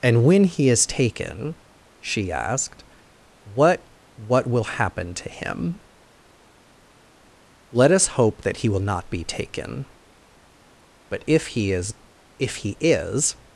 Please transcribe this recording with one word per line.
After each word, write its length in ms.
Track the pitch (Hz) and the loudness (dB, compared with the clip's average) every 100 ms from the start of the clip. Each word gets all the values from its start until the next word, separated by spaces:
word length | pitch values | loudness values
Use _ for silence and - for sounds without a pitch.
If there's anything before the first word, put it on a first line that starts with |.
"And 220 | 127 117 | 4 4
when 200 | 123 196 | 6 6
he 240 | 190 - 135 | 4 4 2
is 160 | 117 | 4
taken," 680 | - - 123 - - - 135 165 _ _ _ _ | 2 2 0 -2 -10 -8 -10 -12 _ _ _ _
she 320 | - - 92 | -6 -4 -4
asked, 520 | 71 62 135 - - - - _ _ _ _ | -4 -4 -4 -6 -10 -20 -20 _ _ _ _
"what 400 | - 107 156 175 - _ _ | -10 2 2 2 -6 _ _
what 320 | - 107 127 127 | -20 0 0 2
will 160 | 120 | -2
happen 500 | 104 - 101 - 87 | -2 -2 -2 -2 -8
to 140 | 87 - | -10 -12
him?" 500 | - - - 175 175 - _ _ _ _ _ _ _ _ _ _ _ _ _ _ _ _ _ _ | -10 -8 -4 -4 -6 -14 _ _ _ _ _ _ _ _ _ _ _ _ _ _ _ _ _ _
"Let 200 | 117 139 | 4 6
us 160 | 190 - | 6 2
hope 340 | - 113 - | 2 2 2
that 160 | 98 - | -6 -2
he 120 | 113 | -2
will 100 | 98 | 0
not 300 | 98 90 - | -2 -4 -6
be 140 | 90 | -8
taken." 600 | 85 - - - - 131 135 _ _ _ _ _ _ _ _ _ _ _ _ | -8 -8 -8 -8 -10 -10 -12 _ _ _ _ _ _ _ _ _ _ _ _
"But 140 | 98 - | -10 0
if 200 | 156 - | 0 0
he 240 | 120 98 | -4 -2
is 220 | 92 92 - - _ _ - | -2 -4 -10 -20 _ _ -8
if 180 | 131 - | -6 -4
he 200 | 104 - | -8 -2
is?" 560 | 160 110 82 113 - - - | 0 0 0 -2 -2 -4 -20